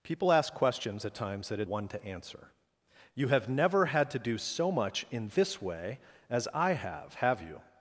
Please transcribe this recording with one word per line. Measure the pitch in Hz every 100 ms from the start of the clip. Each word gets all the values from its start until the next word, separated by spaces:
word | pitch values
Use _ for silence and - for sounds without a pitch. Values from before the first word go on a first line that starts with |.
People | - 165 185
ask | 165 143
questions | - 131 - 113 104
at | 107
times | - 104 98 101
that | 104
it |
one | 98 104 101
to | 104
answer. | 104 92 - - - _ _ _ _ - -
You | - 135
have | 139 117
never | 131 175 196 165
had | 151 143
to | 131
do | 120 110
so | - - 175
much | 160 101 - -
in | 123 107
this | 185 190 -
way | 95 82 90 135 - - _
as | 120 117
I | 151 180
have! | 151 98 80 - -
have | 123 127
you?" | 82 76 - _